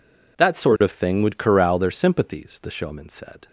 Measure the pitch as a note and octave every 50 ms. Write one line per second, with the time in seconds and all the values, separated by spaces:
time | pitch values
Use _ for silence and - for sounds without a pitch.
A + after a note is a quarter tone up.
0 | _ _ _ _ _ _ _ - E3 F#3+ E3 - - C#3 A2+ - G#2 F#2 - -
1 | - F2+ F#2 G2+ G#2+ G#2+ G#2 - - A2 G2+ F#2+ F2+ F2 F2+ F2+ F#2+ F#2 - -
2 | - F#3 F3 - C3 - - D2+ D2+ - - - - F2 - - E2+ D2+ D2+ D2+
3 | D#2 - - - - - - - - _